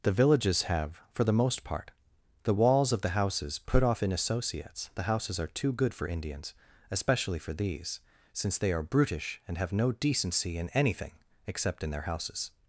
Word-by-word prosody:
The 105 - +4
villages 120 - +5
have 80 -1 -3
for 120 - +1
the 110 -2 +3
most 125 +3 +3
part - - -7 0.5
the 105 - +2
walls 130 +4 +6
of 110 - -2
the - - 0
houses; 95 -6 -1
put 130 0 +2
off 120 -4 +2
in 100 -2 +1
associates 110 +6 -2
the - - -4
houses 110 -1 -1
are 80 - -2
too 135 - -2
good 125 -2 +1
for 75 - -5
Indians, 75 -4 -7 0.4
especially - - +1
for - - -8
these, 95 +3 -4 0.3
since 100 -3 -1
they 95 0 +1
are 80 -2 -1
brutish 135 - 0
and 85 - -6
have 95 0 -3
no 120 +5 +3
decency 95 -10 +1
in 85 +1 -5
anything 135 -8 +1 0.3
except - - -3
in 80 - -3
their 75 0 -5
houses. 85 +1 -4
100 Hz, 190 wpm, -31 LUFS, 85-120 Hz, 0.5 s, walls